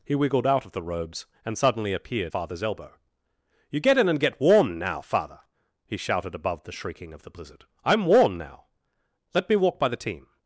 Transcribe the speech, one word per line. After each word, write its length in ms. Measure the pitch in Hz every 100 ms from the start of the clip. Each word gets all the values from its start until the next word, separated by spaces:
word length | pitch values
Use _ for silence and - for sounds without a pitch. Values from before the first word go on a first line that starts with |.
He 120 | -
wiggled 320 | 143 143 131 127
out 180 | 135
of 60 | 101
the 100 | 95
robes 440 | 85 85 82 82 - _
and 120 | - 107
suddenly 360 | 135 113 104
appeared 400 | 92 - 120 82
father's 360 | 95 92 87
elbow. 300 | 107 - - _ _ _ _ _ _ _ _
"You 100 | 147
get 180 | 254 262
in 120 | 190
and 100 | 151
get 200 | 139 -
warm 380 | 139 208 127 85
now, 220 | 92 76
Father," 400 | - 98 76 71 _ _ _ _ _
he 100 | 101
shouted 380 | - 95 90
above 300 | 82 87 85
the 80 | -
shrieking 420 | - 95 82 85
of 80 | 78
the 80 | -
blizzard. 340 | - 78 85 - _
"I'm 220 | 131 214 185
warm 300 | 247 147 87
now; 300 | 78 - _ _ _ _ _ _ _
let 140 | 175 -
me 80 | 208
walk 240 | 185 -
by 80 | 135
the 80 | 120
team." 320 | 120 78 - _